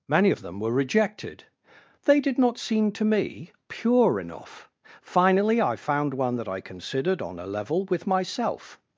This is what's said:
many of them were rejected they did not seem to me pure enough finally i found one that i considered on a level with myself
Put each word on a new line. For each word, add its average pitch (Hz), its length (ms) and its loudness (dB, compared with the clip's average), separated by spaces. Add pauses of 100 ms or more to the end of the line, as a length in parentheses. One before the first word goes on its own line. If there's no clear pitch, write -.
many 175 240 4
of 135 120 0
them 95 180 -8
were 110 120 -2
rejected 135 720 -2 (580)
they 285 180 6
did 262 180 0
not 247 180 2
seem 214 360 0
to 220 100 -4
me 190 480 -2 (160)
pure 233 540 2
enough - 480 -12 (320)
finally 196 600 2
i 123 140 0
found 143 380 -2
one 127 240 0
that 113 100 -4
i 95 140 -4
considered 135 600 -4
on 90 160 -8
a 87 80 -8
level 104 380 -2
with 185 240 -4
myself 190 720 -4 (180)